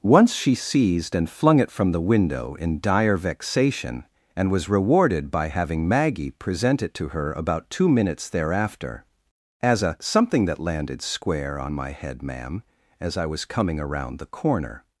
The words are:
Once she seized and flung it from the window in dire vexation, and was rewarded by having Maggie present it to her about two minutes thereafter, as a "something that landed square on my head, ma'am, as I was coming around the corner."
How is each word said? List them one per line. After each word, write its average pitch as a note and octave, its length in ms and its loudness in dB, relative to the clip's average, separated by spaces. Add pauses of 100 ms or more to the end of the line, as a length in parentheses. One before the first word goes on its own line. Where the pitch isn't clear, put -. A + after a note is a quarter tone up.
Once F3+ 300 8
she - 220 2
seized F#2 580 0
and E2+ 160 0
flung D#3 300 4
it A#2+ 100 2
from G2 220 0
the E2 100 0
window D2+ 540 0
in D#2+ 240 -2
dire G2+ 380 2
vexation, E2+ 880 -2 (320)
and F#2+ 160 0
was F2+ 160 0
rewarded G2+ 640 2
by D#2 180 -2
having D#2+ 400 -2
Maggie A2 440 0
present A2+ 500 -2
it F2 140 -6
to D#2 140 -6
her D2+ 240 -4
about D#2+ 360 -4
two - 180 0
minutes A2 400 2
thereafter, E2 800 -4 (560)
as A#2+ 220 2
a E2 160 -2
"something G#3+ 460 2
that D#2+ 140 -2
landed D2+ 440 -6
square C#2+ 560 -4
on C#2 140 -6
my C#2 180 -6
head, C#2 320 -10
ma'am, C2 400 -8 (360)
as E2+ 160 -6
I E2+ 120 -2
was D2+ 180 -6
coming F2 340 -2
around C#2 380 -6
the - 80 -14
corner." F#2 580 -4 (160)